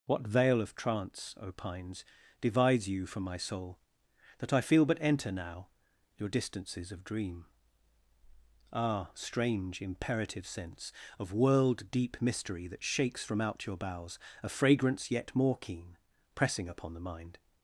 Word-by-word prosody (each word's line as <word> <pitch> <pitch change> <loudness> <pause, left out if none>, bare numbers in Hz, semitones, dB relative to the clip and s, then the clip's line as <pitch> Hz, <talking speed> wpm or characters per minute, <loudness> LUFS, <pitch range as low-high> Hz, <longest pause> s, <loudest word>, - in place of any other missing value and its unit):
What 135 -3 0
veil 125 +2 +6
of 105 - -7
trance, 110 -5 -3
O 95 - -9
pines, 90 -1 -9 0.4
Divides 125 -2 +5
you 95 -1 -2
from 100 - -7
my 90 -1 -5
soul, 90 -1 -6 0.6
That - - -4
I - - +7
feel 160 -1 +7
but 165 +2 +3
enter 145 -7 +2
now 90 -1 -7 0.5
Your 105 0 -4
distances 95 -5 -4
of 95 -2 -12
dream? 95 -5 -5 1.3
Ah! 110 -6 -1
strange, 100 -7 -2
imperative 100 +3 -4
sense - - -9 0.3
Of 100 -1 -7
world 130 -4 +5
deep 125 -1 0
mystery 100 -7 -1
That - - -12
shakes 130 -4 +1
from 105 -1 -1
out 110 -2 -2
your 100 - -5
boughs 85 -1 -8 0.2
A - - -4
fragrance 135 -1 +4
yet 120 +1 -2
more 130 0 +4
keen, 85 -2 -12 0.4
Pressing 90 - +1
upon 85 -1 -11
the 85 - -12
mind. 85 -1 -10
105 Hz, 150 wpm, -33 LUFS, 90-125 Hz, 1.3 s, I